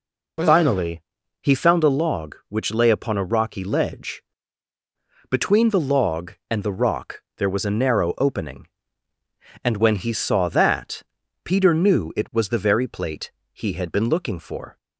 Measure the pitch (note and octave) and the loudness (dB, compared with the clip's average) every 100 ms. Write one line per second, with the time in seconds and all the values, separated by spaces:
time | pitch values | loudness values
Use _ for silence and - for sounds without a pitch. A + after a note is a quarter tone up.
0 | _ _ _ - D#3+ E3 D#3 F#2+ E2+ E2 | _ _ _ -2 4 4 4 0 -2 -6
1 | _ _ _ _ - C3+ E3+ F3 D#3 C3+ | _ _ _ _ 0 2 4 4 2 2
2 | E3 F#2+ D#2 - _ G#2+ - A2+ A#2 G#2+ | -2 -2 -6 -14 _ -6 -2 2 2 2
3 | - G#2 F#2 A2 A2 - F#2 C#3+ G#2+ - | 0 -4 0 -2 -2 -4 -4 -2 -4 -6
4 | - - _ _ _ _ _ _ _ _ | -12 -14 _ _ _ _ _ _ _ _
5 | _ _ _ B2+ - G#3 A#3 F#3+ C3+ C#3 | _ _ _ -4 2 2 4 2 2 2
6 | G2 D#2+ F2+ - _ G#2+ G2+ F#2+ A#2 C#2+ | 2 -2 -8 -16 _ -4 -4 0 -2 -2
7 | - - _ _ G2 F#2+ G#2 G#2+ C3 A2+ | -8 -18 _ _ -2 -2 -2 0 0 2
8 | F2 - C#3 A#2 D2+ C2+ - _ _ _ | 0 0 -2 -2 -8 -12 -20 _ _ _
9 | _ _ _ _ - - B2+ G#2+ A2 G#2 | _ _ _ _ -20 -4 -2 2 2 2
10 | A#2 A2 - G#2 F2+ A2+ F3+ C#2+ - - | -2 -4 0 0 2 2 0 0 -8 -16
11 | _ _ _ _ - F#3+ F#3 D#3+ G3 C#3+ | _ _ _ _ -2 2 4 4 2 2
12 | E2 - G#2+ A2+ G#2+ A2+ G2+ A2 B2+ - | 0 -6 -2 -2 -2 0 2 2 0 -4
13 | E2+ D#2 - _ _ - G#2+ E2+ F2 G#2 | -6 -6 -14 _ _ -6 -6 -4 -2 -2
14 | A2+ E3+ F3 F2 - D2+ C2+ _ _ | 0 -2 -2 -8 -8 -10 -10 _ _